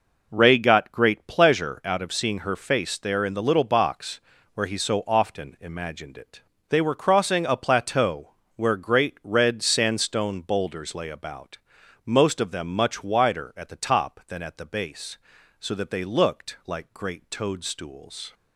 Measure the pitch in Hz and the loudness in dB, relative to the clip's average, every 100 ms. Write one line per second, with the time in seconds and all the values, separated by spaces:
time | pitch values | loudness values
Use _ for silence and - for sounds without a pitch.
0 | _ _ _ 107 117 127 117 107 - - | _ _ _ 6 8 8 6 4 4 2
1 | 117 104 - - 165 107 78 64 - 92 | 2 2 -6 4 6 6 -2 -8 -4 -4
2 | 90 - 117 101 98 95 - 131 85 - | -4 -4 -4 -4 -6 -8 -2 -2 -2 -6
3 | 104 98 101 101 117 160 117 117 90 - | -4 -2 -2 -2 0 0 4 2 2 -2
4 | - - _ _ _ - 98 98 - 104 | -14 -14 _ _ _ -6 -4 -4 -2 -2
5 | - 110 104 - 71 82 87 85 87 78 | 2 2 2 -4 -16 -14 -12 -8 -8 -10
6 | 73 64 - - _ _ _ 151 156 143 | -16 -16 -20 -20 _ _ _ 0 0 -2
7 | - 190 190 180 165 127 - 127 - 135 | 2 2 2 -2 0 -2 2 2 2 0
8 | 107 73 71 _ _ - 113 101 90 123 | 0 -2 -14 _ _ -2 0 0 2 2
9 | 143 _ 104 113 120 117 - - 113 110 | 2 _ 0 4 4 2 -2 2 2 0
10 | - 113 104 95 85 101 92 80 76 87 | -2 -2 -4 -6 -2 -2 -2 -6 -10 -10
11 | 80 78 80 69 67 - _ _ - _ | -10 -10 -12 -12 -16 -20 _ _ -20 _
12 | - 127 151 - 104 90 85 95 117 - | 0 4 4 2 -4 -4 -6 -2 -2 -4
13 | 101 110 127 85 69 - 87 82 - 123 | -2 0 0 -2 -12 -16 -16 -10 0 0
14 | 69 - _ 90 82 - 78 107 87 - | 0 -12 _ -12 -12 -14 -10 -8 -8 -12
15 | - - _ _ _ _ - 101 98 98 | -16 -18 _ _ _ _ -8 -6 -4 -6
16 | 92 127 139 - - - - 85 - - | -2 2 0 0 -16 -16 -10 -10 -10 -8
17 | 98 87 _ - 104 95 80 - 76 69 | -8 -8 _ -6 -6 -4 -8 -10 -12 -16
18 | 71 - - _ _ | -18 -16 -16 _ _